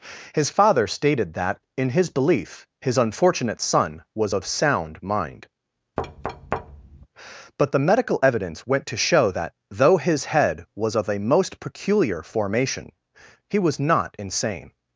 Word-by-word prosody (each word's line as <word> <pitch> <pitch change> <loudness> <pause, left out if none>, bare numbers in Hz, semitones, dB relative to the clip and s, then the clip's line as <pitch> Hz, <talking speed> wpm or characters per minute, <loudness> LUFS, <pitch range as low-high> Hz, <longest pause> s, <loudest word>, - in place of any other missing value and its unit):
His 150 -3 +1
father 205 0 +5
stated 145 - 0
that, 95 +2 -3 0.2
in 130 -1 0
his 180 +5 +2
belief, 135 -3 0 0.2
his 130 0 -1
unfortunate 125 - +1
son 80 +2 +1
was 110 -2 -1
of - - -2
sound 80 -1 0
mind; 95 -7 -5 2.1
but - - +1
the - - +5
medical 205 - +2
evidence 95 -11 +1
went - - 0
to - - -7
show - - +4
that, - - -5 0.2
though 185 - +5
his 160 -6 0
head - - +2
was 110 +2 -3
of 105 -1 0
a 100 -1 -2
most 150 - +1
peculiar 205 +1 -1
formation, 110 +4 -2 0.6
he 205 - +1
was 160 -6 0
not 160 +3 +1
insane. 95 -3 -4
125 Hz, 140 wpm, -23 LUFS, 100-165 Hz, 2.1 s, father